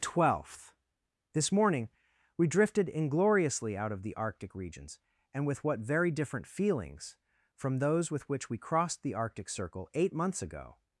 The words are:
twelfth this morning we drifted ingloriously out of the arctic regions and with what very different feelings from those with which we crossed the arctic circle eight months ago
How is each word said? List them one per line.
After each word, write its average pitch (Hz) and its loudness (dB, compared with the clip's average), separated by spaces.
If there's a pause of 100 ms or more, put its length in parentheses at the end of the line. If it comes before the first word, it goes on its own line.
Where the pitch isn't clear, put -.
twelfth - 0 (600)
this 156 2
morning 190 4 (460)
we 170 4
drifted 196 4
ingloriously 156 2
out 107 -2
of 95 -6
the 104 -6
arctic 107 -6
regions 82 -10 (340)
and 143 -2
with 143 -2
what 147 0
very 151 2
different 143 -4
feelings 120 -2 (380)
from 131 -2
those 156 2
with 147 -4
which 139 -4
we 117 -4
crossed - -2
the 131 -2
arctic 110 -4
circle 92 -8
eight 175 2
months 180 -2
ago 73 -10 (240)